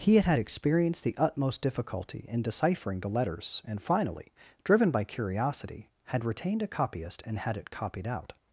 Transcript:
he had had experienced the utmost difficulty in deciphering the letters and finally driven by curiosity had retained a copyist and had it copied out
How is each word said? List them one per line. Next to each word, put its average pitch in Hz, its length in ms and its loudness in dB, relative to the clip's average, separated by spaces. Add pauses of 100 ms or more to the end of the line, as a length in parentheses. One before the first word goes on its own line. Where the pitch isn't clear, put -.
he 214 140 8
had 202 100 8
had 165 140 6
experienced 165 640 2
the - 140 -2
utmost 135 440 0
difficulty - 680 -4
in 117 120 0
deciphering 110 600 0
the 101 80 -4
letters 104 560 -2
and 104 180 -6
finally - 480 0 (320)
driven 208 280 6
by 110 120 2
curiosity 110 840 -4 (160)
had 123 180 0
retained 185 400 -2
a 202 60 -4
copyist 101 560 -4
and 110 120 -4
had 104 200 -2
it 85 120 -10
copied 98 380 -6
out 117 240 -6 (220)